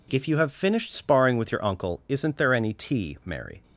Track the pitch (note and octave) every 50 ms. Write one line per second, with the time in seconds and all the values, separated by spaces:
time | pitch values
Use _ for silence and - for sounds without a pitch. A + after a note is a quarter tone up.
0 | _ - C3+ C3 C#3 D#3+ D3+ D3 D#3+ D3 - - - G3 A3 A3+ A3+ - - -
1 | - - C#3+ C3 C3 B2+ B2 A#2 A2+ - - - - G#2 F#2+ F2+ - F2+ F2 -
2 | _ - C#3 C3+ - D#3 D3 - D3+ B2+ B2+ A#2+ A2 G#2+ G#2 - - - C#3+ A#2
3 | F#2 D2 C#2+ - _ F2+ D#2+ B1+ A1 G1+ G1+ - _ _ _